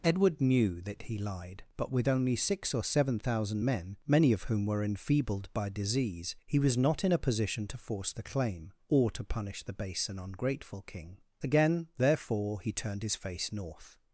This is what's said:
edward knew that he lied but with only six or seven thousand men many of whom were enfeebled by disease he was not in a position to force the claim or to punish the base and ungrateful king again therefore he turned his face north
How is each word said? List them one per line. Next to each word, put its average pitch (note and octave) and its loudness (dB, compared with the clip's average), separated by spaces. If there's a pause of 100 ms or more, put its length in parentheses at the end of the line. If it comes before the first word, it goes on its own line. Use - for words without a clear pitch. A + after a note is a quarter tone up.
edward E3+ 2
knew A#2 6
that G2+ -8
he A2+ -4
lied F#2+ -8 (140)
but - -4
with B2+ 4
only C3 2
six - -2
or - 0
seven C3+ 2
thousand G#2+ 0
men G2+ -2
many C#3+ 6
of G2+ 2
whom G2+ 0
were G#2 0
enfeebled G#2 -2
by G#2 -4
disease G2+ -4 (100)
he D3 0
was C#3 4
not C#3+ 2
in F#3 4
a E3+ 4
position G#2+ 0
to - -8
force G2 -6
the - -10
claim G2 -4 (160)
or C3 4
to - -8
punish G#2 -4
the F#2+ -10
base F#2+ -6
and G2 -8
ungrateful G2 -6
king F2 -14 (220)
again D#3 4
therefore G#2+ 0
he G#2 -2
turned G2+ -6
his G#2+ -2
face F#2 -8
north G2 -10 (160)